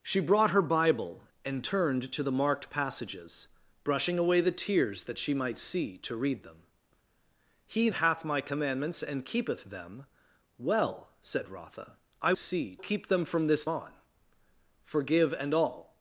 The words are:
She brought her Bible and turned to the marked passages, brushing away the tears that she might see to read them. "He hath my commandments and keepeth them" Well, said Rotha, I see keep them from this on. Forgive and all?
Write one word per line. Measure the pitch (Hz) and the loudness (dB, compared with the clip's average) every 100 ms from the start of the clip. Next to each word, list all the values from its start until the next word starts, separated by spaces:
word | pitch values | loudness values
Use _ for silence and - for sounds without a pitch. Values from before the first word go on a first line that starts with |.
She | - 196 | 0 0
brought | 156 208 214 | 2 4 6
her | 196 | 4
Bible | 156 160 165 123 90 92 - _ | 2 4 4 4 -2 -10 -20 _
and | 135 135 | -8 -2
turned | - 196 165 127 131 | 0 2 0 0 -2
to | - | -2
the | 139 | 0
marked | 131 143 139 - | 2 2 0 -4
passages, | 147 139 - 107 95 85 - - _ _ _ | -4 -4 -4 -6 -10 -10 -12 -14 _ _ _
brushing | - 147 - 175 | -2 0 0 2
away | 175 180 | 4 4
the | 170 | 4
tears | 180 - 196 117 98 | 0 2 2 2 0
that | - 120 | -4 -2
she | - | 0
might | 139 127 113 | 0 -2 0
see | - 185 127 92 | 0 0 -4 -6
to | - | -8
read | 117 139 117 | -4 -2 -4
them. | - 82 85 _ _ _ _ _ _ _ _ _ | -10 -20 _ _ _ _ _ _ _ _ _ _
"He | _ 220 233 | _ 0 0
hath | - 165 160 | 2 0 0
my | 156 143 | -2 -4
commandments | 135 143 143 131 151 170 | -2 -4 -2 -2 -2 -2
and | - 139 127 | -2 -6 -2
keepeth | 233 156 127 98 | -2 -2 -6 -8
them" | 95 87 110 143 _ _ _ _ - | -12 -12 -16 -18 _ _ _ _ -8
Well, | 127 220 127 - - _ | -2 0 0 -4 -16 _
said | - 131 101 | -2 -2 -4
Rotha, | 92 82 - - - _ _ | -14 -14 -16 -16 -18 _ _
I | 160 180 | 0 2
see | - 180 113 92 | 2 0 -4 -8
keep | - 202 - | -2 -2 2
them | 185 165 | 0 2
from | 165 156 | 0 4
this | 151 - | 4 2
on. | 156 - - _ _ _ _ _ _ _ _ | -4 -8 -20 _ _ _ _ _ _ _ _
Forgive | - 156 135 165 156 | -4 -2 2 2 2
and | - 143 | 0 0
all? | 160 151 - - _ | 2 2 -2 -18 _